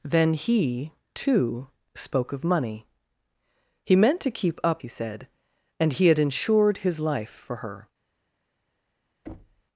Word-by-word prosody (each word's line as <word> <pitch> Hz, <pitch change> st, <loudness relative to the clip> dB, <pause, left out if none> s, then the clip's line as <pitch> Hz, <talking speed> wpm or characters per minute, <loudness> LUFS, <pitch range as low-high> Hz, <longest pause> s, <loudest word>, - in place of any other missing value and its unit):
Then 160 Hz, +2 st, +3 dB
he, 155 Hz, -, -1 dB, 0.2 s
too, 135 Hz, -, 0 dB, 0.3 s
spoke 130 Hz, 0 st, -3 dB
of 135 Hz, -, -7 dB
money. 125 Hz, -12 st, -1 dB, 1.0 s
He 185 Hz, -, +5 dB
meant 240 Hz, -, +5 dB
to 265 Hz, -, -1 dB
keep 180 Hz, -7 st, -3 dB
up 165 Hz, -3 st, 0 dB
he 120 Hz, -, -13 dB
said, 115 Hz, -2 st, -9 dB, 0.5 s
and 160 Hz, -2 st, +2 dB
he 180 Hz, +8 st, +3 dB
had 160 Hz, -2 st, +6 dB
insured 205 Hz, +8 st, +3 dB
his 180 Hz, -5 st, -2 dB
life 145 Hz, -8 st, -2 dB
for 120 Hz, -, -10 dB
her. 110 Hz, -2 st, -11 dB
155 Hz, 130 wpm, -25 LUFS, 125-185 Hz, 1.0 s, had